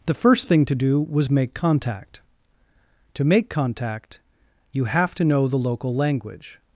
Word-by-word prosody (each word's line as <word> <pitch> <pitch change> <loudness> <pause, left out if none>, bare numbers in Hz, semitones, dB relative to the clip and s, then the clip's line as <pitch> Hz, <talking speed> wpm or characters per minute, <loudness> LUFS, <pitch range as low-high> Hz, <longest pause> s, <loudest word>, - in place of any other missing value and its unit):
The 160 - +2
first 245 - +4
thing 155 -4 +5
to 140 - -2
do 135 +2 +1
was 150 -2 -1
make 135 -3 +1
contact. 140 - -3 0.9
To - - -3
make 200 +10 +3
contact, 120 -6 -5 0.5
you 135 -1 -2
have 175 +9 0
to 175 - 0
know 140 -3 +3
the 135 +1 -1
local 125 0 -3
language. 135 -7 -4
140 Hz, 160 wpm, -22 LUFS, 125-155 Hz, 0.9 s, thing